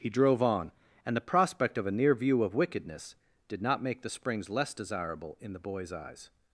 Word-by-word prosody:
He 115 - -3
drove 130 +2 +5
on, 105 -10 +2 0.3
and 120 - -1
the 115 - +1
prospect 175 -10 +2
of 115 - -2
a 100 - -2
near 135 +8 +5
view 130 0 +3
of 105 -1 0
wickedness 130 - -3 0.3
did - - -8
not - - +1
make 130 -1 -3
the - - -7
Springs 110 -6 -5
less 140 +7 -1
desirable 85 -8 -7
in 105 - -11
the 95 - -11
boy's 95 -1 -8
eyes. 90 - -12
115 Hz, 210 wpm, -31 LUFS, 95-130 Hz, 0.3 s, drove